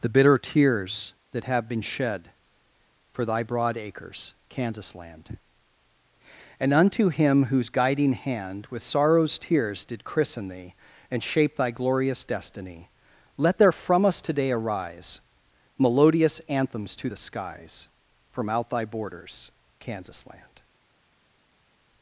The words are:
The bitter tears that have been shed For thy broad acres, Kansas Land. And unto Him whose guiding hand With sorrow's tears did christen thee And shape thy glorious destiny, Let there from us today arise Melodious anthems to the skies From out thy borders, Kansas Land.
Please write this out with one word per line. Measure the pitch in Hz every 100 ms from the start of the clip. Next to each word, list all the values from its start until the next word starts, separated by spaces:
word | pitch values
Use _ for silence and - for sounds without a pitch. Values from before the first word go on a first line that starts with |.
The | 117
bitter | 123 139 135
tears | - 156 143 113 92 - - _ _
that | 123
have | 117 123 113
been | 117
shed | 101 - 127 98 - _ _ _ _ _ _ _ _
For | -
thy | 113 113
broad | 113 120 117 113
acres, | 107 - 87 - - _ _
Kansas | - 120 107 -
Land. | 90 85 80 - - _ _ _ _ _ _ _ _ - - - -
And | 135
unto | 143 196 - 196
Him | 151 151 139
whose | 123 131 117
guiding | 131 127 139 143
hand | 123 139 117 95 98 -
With | 120
sorrow's | - 147 147 165 160 -
tears | - 160 110 101
did | - 113
christen | - - 143 - 98
thee | 92 90 _ - - _
And | 123
shape | - - 151
thy | - 127
glorious | 117 127 131 131 123
destiny, | - 107 - 110 92 85 85 _ _ _ _ -
Let | 160 180
there | 202
from | - - 180
us | 202 -
today | - 143 135
arise | 120 110 101 90 85 - - _ _ _ _ _ -
Melodious | 127 123 151 160 156 - -
anthems | 139 135 113 101 -
to | 127
the | 101
skies | - 113 92 80 82 - - _ _ _ _
From | - 107
out | 117 120
thy | 120 110
borders, | 110 104 87 82 - - _ _ _
Kansas | - 101 87 - -
Land. | - - - _ _ _ _ _ _ _ _ _ _ _ _ _ _